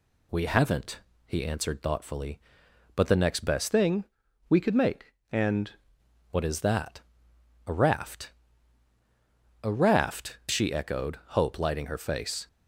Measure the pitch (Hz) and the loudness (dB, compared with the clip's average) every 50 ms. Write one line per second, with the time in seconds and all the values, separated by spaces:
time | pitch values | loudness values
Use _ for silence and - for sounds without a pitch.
0 | _ _ _ _ _ _ - 85 85 - - 113 147 - 90 71 - - - - | _ _ _ _ _ _ -4 -4 -2 2 2 2 4 4 0 -2 -2 -8 -16 -16
1 | _ _ _ _ _ _ - 85 65 76 78 78 - 82 73 69 - 80 76 - | _ _ _ _ _ _ -6 -4 -2 -4 -4 -4 -4 -6 -6 -4 -2 -2 -2 -2
2 | - - 76 71 71 71 73 - _ _ _ _ _ _ _ _ _ _ _ - | -4 -8 -8 -6 -6 -8 -10 -12 _ _ _ _ _ _ _ _ _ _ _ 0
3 | 95 - 98 90 90 85 - - - - 76 67 - - - 214 202 165 180 208 | 4 4 4 4 4 2 0 -2 -2 -2 -2 -2 -2 2 2 4 4 4 2 0
4 | 196 _ _ _ _ _ _ _ _ _ 160 180 - 226 202 254 262 110 - - | -4 _ _ _ _ _ _ _ _ _ 2 4 4 2 2 2 2 2 0 -4
5 | - _ _ _ _ _ - 110 107 107 104 104 104 - - _ _ _ _ _ | -14 _ _ _ _ _ 0 0 2 2 2 0 -2 -4 -10 _ _ _ _ _
6 | _ _ _ _ _ _ - 87 82 80 76 - - 101 110 104 78 - _ - | _ _ _ _ _ _ -2 -2 0 0 -2 0 0 0 0 0 -2 -6 _ -20
7 | _ _ _ _ _ _ _ _ _ _ _ _ _ - 80 87 123 156 - - | _ _ _ _ _ _ _ _ _ _ _ _ _ -8 0 2 2 2 2 0
8 | - - - - - - _ _ _ _ _ _ _ _ _ _ _ _ _ _ | -4 -12 -14 -16 -16 -18 _ _ _ _ _ _ _ _ _ _ _ _ _ _
9 | _ _ _ _ _ _ _ _ _ _ _ _ - 110 104 117 165 214 214 107 | _ _ _ _ _ _ _ _ _ _ _ _ -4 -4 0 2 4 6 6 4
10 | 69 - - - - - - - _ - - - 110 - - 76 71 - 69 64 | 2 0 -4 -10 -12 -14 -16 -12 _ -6 0 0 0 0 0 -4 -4 -4 -4 -4
11 | 65 76 80 - - - - 107 82 65 - - 82 78 76 76 73 - - - | -4 -6 -6 -10 -16 -2 2 2 2 2 0 -2 -2 -2 -2 -2 -4 -6 -8 -6
12 | - - 78 64 - - - - - _ _ _ _ | -4 -4 -4 -4 -4 -6 -8 -8 -10 _ _ _ _